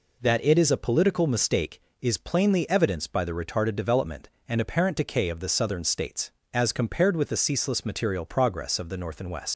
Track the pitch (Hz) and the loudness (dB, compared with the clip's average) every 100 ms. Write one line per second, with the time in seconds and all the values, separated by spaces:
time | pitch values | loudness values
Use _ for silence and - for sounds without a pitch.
0 | _ _ 120 117 143 156 156 139 - 123 | _ _ 0 2 4 6 6 2 2 4
1 | 190 190 160 117 - 104 78 - _ _ | 2 2 0 0 2 0 0 -8 _ _
2 | 123 107 - 175 202 185 156 185 160 82 | -2 -2 -2 2 4 2 2 2 2 0
3 | - 98 87 85 82 110 110 104 101 123 | -2 -2 -2 -4 -2 0 0 0 0 0
4 | 80 73 - _ - 117 110 165 185 156 | 0 -8 -14 _ -4 -2 0 0 0 0
5 | - 131 90 82 90 - 110 90 82 - | -2 0 0 -2 -4 -2 -2 -2 -4 -4
6 | 73 - - _ _ 123 120 - 117 - | -4 -6 -12 _ _ -2 0 0 -2 2
7 | 190 170 147 110 - 135 - 127 110 - | 2 2 -2 -2 -2 -2 -2 -4 -4 -2
8 | 110 92 82 - 127 82 62 - 82 92 | -2 -2 -2 0 0 0 -6 -6 -6 -6
9 | 85 - 90 80 - | -6 -6 -8 -6 -6